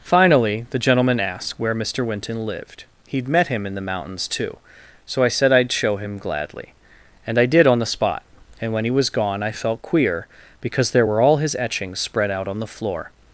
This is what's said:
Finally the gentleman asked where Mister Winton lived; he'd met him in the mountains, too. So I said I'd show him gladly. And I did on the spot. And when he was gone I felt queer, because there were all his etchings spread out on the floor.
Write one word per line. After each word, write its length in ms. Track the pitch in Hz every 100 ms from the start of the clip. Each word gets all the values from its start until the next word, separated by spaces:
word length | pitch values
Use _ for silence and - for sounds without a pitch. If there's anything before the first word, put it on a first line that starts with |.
Finally 600 | - 175 185 143 110 107 117
the 80 | 127
gentleman 400 | 135 123 127 123
asked 400 | 95 92 - -
where 140 | 113
Mister 300 | 113 107 -
Winton 420 | 117 104 - 113
lived; 400 | 110 85 - - - _
he'd 240 | _ 135 123
met 200 | 165 170
him 180 | 117 101
in 80 |
the 60 | 98
mountains, 460 | 95 92 76 92 -
too. 300 | - 117 - _ - - -
So 160 | - -
I 60 | 123
said 240 | - 135
I'd 200 | 131 127
show 260 | - 110 101
him 200 | 104 101
gladly. 560 | 98 76 76 - - _ _ - _ _ -
And 120 | 117
I 60 |
did 220 | 127 165 143
on 120 | 120
the 60 |
spot. 380 | 113 - 104 - _ - - -
And 140 | 113
when 120 | 110
he 60 | 113
was 180 | 131 127
gone 340 | - 104 98
I 80 | 107
felt 300 | 107 113 113
queer, 460 | - 170 110 85 - - - _
because 320 | 120 - 127
there 140 | 123
were 160 | 110 107
all 180 | 131 151
his 180 | 151 -
etchings 440 | 117 - 95 92
spread 300 | - 110 101
out 180 | 95 95
on 120 | 101
the 60 | 110
floor. 460 | - 110 85 - _ _